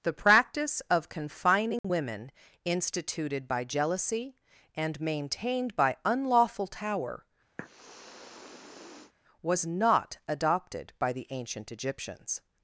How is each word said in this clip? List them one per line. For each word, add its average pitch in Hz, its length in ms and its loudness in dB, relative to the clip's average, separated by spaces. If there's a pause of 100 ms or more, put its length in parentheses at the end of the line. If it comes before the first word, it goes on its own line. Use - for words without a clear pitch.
The 165 100 0
practice - 760 4
of 165 220 2
confining 190 800 0
women, 131 420 -2 (340)
instituted 160 840 -2
by 123 160 -2
jealousy, 180 720 -2 (400)
and 156 240 -4
maintained 160 760 -2
by 135 300 4
unlawful 240 640 2
tower, 185 580 -6 (2250)
was 175 240 0
not 180 520 2 (100)
adopted 156 680 0
by 127 160 0
the 127 160 -8
ancient 117 420 -8
Egyptians. - 680 -8 (220)